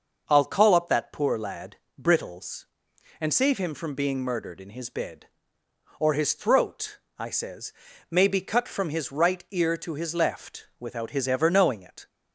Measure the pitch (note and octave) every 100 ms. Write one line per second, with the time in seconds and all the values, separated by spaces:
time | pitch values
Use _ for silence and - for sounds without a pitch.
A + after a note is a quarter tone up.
0 | _ _ _ D3 C#3 - G#3+ F3 - B2
1 | - - C#3+ A2+ G#2 F2+ F#2+ - _ -
2 | B2+ E3 G#2 F2+ - - - _ _ _
3 | _ _ D#3 - C#4 B3 F3+ D3 D#3+ C#3
4 | C#3+ C3+ C3 A#2+ F#2+ E2+ F#2+ A#2+ A#2+ -
5 | G2 D#2+ - _ _ _ _ _ _ _
6 | D#3 C#3+ D3+ - G3+ B3+ A#2+ - - -
7 | _ - A#2 - G#2 F#2 - _ - -
8 | _ E3+ F#3+ F#3+ - A#3 A#3+ - F3 D#3+
9 | C#3+ C#3 F3 F#3 - F#3 E3 E3 - D3
10 | E3 E3+ D3 - - - - _ A#2+ A#2
11 | A2+ C#3 B2+ B2+ D#3+ F#3 E3 G#2+ F2+ -
12 | - _ _